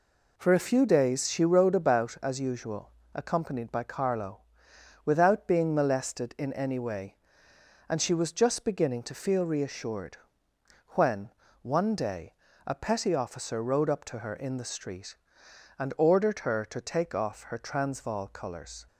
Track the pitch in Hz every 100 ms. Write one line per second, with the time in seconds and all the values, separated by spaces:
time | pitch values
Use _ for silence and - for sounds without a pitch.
0 | _ _ _ _ 180 180 - 247 254 156
1 | 127 131 - - 170 180 185 185 156 120
2 | 117 - 135 131 131 123 113 104 - _
3 | _ - - 170 160 131 117 117 123 -
4 | 131 117 98 98 _ _ _ - - -
5 | - 151 175 214 - 170 160 151 143 131
6 | - - 120 - 139 135 135 131 120 101
7 | 98 _ _ _ _ _ _ _ _ 160
8 | - 165 165 - 240 - - 185 151 120
9 | - 135 - 190 175 147 139 - 120 107
10 | 85 - _ _ _ _ _ _ _ -
11 | 147 101 101 _ _ _ 120 151 208 202
12 | 117 92 82 _ _ _ - 135 - 226
13 | 214 156 120 - - 113 117 139 151 143
14 | - 117 110 104 135 131 117 - 117 92
15 | - - _ _ - - - - 135 -
16 | 156 190 214 202 131 110 107 123 - 165
17 | 170 95 107 - - 117 - 143 139 135
18 | 123 104 98 - 101 85 - - -